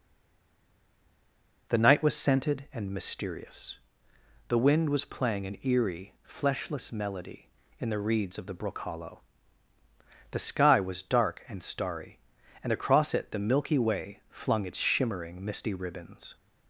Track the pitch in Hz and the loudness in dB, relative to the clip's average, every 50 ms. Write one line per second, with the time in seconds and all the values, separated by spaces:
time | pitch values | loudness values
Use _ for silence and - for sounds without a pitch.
0 | _ _ _ _ _ _ _ _ _ _ _ _ _ _ _ _ _ _ _ _ | _ _ _ _ _ _ _ _ _ _ _ _ _ _ _ _ _ _ _ _
1 | _ _ _ _ _ _ _ _ _ _ _ _ _ _ - 110 113 117 147 - | _ _ _ _ _ _ _ _ _ _ _ _ _ _ 0 4 6 6 6 6
2 | - 151 - - - - 135 135 - 151 143 135 139 - - 127 104 95 98 95 | 4 0 0 2 2 2 2 2 2 -2 -4 -4 -6 -12 -8 -6 -6 -4 -4 -4
3 | - - - - 107 92 85 80 - - - - - - - - _ _ _ _ | -4 -4 -4 -4 -4 -6 -6 -8 -10 -12 -14 -14 -12 -12 -14 -16 _ _ _ _
4 | _ _ _ - _ _ - - - _ 123 117 123 139 147 165 165 151 143 139 | _ _ _ -20 _ _ -20 -20 -2 _ 2 6 6 6 6 6 2 2 0 -2
5 | - - - - 139 117 107 101 98 95 95 - - 135 123 123 117 98 85 85 | -2 -6 -6 -2 -2 -2 0 -2 -4 -6 -8 -4 0 2 2 2 2 0 -2 -6
6 | 95 - _ _ _ - - - - 139 135 - - - 156 131 - - 120 104 | -12 -16 _ _ _ -18 -8 0 0 0 0 0 -6 -6 -6 -6 -6 -6 -4 -4
7 | 104 101 98 92 87 - 95 - - _ _ _ _ _ - _ 127 113 107 104 | -4 -4 -4 -6 -8 -10 -14 -16 -20 _ _ _ _ _ -10 _ -2 -2 -2 0
8 | 101 110 113 110 101 90 - - 92 101 95 87 107 98 - - - 92 85 82 | 2 2 2 2 0 -2 -4 -8 -6 -8 -8 -6 -6 -6 -6 -6 -6 -6 -6 -6
9 | 82 82 - - _ _ _ _ _ _ _ _ _ _ _ _ _ _ _ _ | -8 -10 -12 -16 _ _ _ _ _ _ _ _ _ _ _ _ _ _ _ _
10 | - _ - - - - - 117 - - - - 143 151 135 107 95 92 92 - | -20 _ -20 -20 -18 -6 -2 -2 -2 0 2 4 6 6 6 6 4 0 -4 -6
11 | - _ 127 120 113 87 - - - - 110 92 - - - - 101 92 85 80 | -4 _ 2 2 2 2 -2 -6 -14 -12 -10 -8 -6 -6 -4 -2 -2 -4 -4 -6
12 | - - - _ _ _ _ _ _ - - - - 120 113 - - - 135 151 | -10 -12 -18 _ _ _ _ _ _ -20 -20 -10 -2 -2 -2 0 4 4 4 4
13 | 151 - - 110 - - - 104 101 107 127 143 - - 156 135 117 110 104 90 | 6 4 0 -2 -2 -2 -4 -2 0 2 2 2 2 2 2 2 4 2 0 0
14 | 82 98 98 - _ _ - - - - 117 110 101 92 - - - - - - | -4 -8 -14 -18 _ _ -16 -6 0 0 2 2 0 -2 -4 -2 0 0 2 0
15 | 135 117 104 90 85 85 87 90 95 104 101 - - 110 95 90 92 90 85 90 | 0 -2 -2 -4 -6 -8 -8 -6 -6 -4 -4 -2 -4 -4 -4 -2 -4 -6 -6 -8
16 | 87 - 104 - - - - _ _ _ _ _ _ | -12 -12 -16 -16 -16 -18 -18 _ _ _ _ _ _